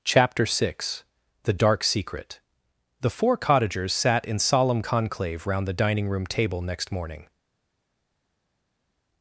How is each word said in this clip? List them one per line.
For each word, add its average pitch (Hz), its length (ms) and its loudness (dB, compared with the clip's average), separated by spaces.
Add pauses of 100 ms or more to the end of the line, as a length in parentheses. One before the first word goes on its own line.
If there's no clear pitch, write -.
CHAPTER 123 440 4
six - 560 -4 (400)
The 110 100 0
Dark 107 300 2
Secret - 560 -4 (600)
THE 123 100 0
four 240 260 2
Cottagers 101 560 2
sat 120 320 0
in 107 140 -4
solemn 127 420 2
conclave 101 680 -2
round 98 220 -2
the 95 60 -2
dining 104 340 0
room 98 180 -2
table 92 360 -2
next 90 320 -6
morning. 80 360 -8 (1900)